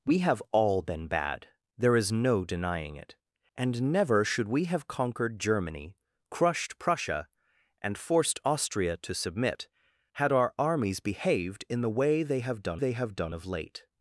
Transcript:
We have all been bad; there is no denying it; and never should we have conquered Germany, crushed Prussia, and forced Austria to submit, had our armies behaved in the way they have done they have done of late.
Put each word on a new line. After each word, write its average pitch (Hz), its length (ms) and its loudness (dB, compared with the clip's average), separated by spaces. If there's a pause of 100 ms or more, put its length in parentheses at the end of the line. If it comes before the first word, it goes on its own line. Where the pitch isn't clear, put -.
We 156 160 4
have 165 220 2 (100)
all 104 300 4
been 80 260 -6
bad; 73 420 -4 (280)
there 120 180 6
is 107 160 4
no 113 320 2
denying 87 520 -4
it; - 220 -18 (380)
and 127 360 0
never 131 340 4
should 110 220 0
we 139 180 0
have 170 220 -4
conquered 117 520 -4
Germany, 87 560 -2 (360)
crushed - 480 0
Prussia, 82 480 -2 (560)
and 101 160 -4
forced - 440 2
Austria 104 540 0
to - 160 -10
submit, 98 540 -4 (460)
had 143 180 0
our 127 260 4
armies 135 440 0
behaved 104 680 -2
in 120 120 -2
the 113 140 0
way 151 280 2
they 143 160 -2
have 117 240 -6
done 90 180 -4
they 127 160 0
have 117 240 -4
done 85 180 -4
of 85 140 -8
late. 87 400 -8 (160)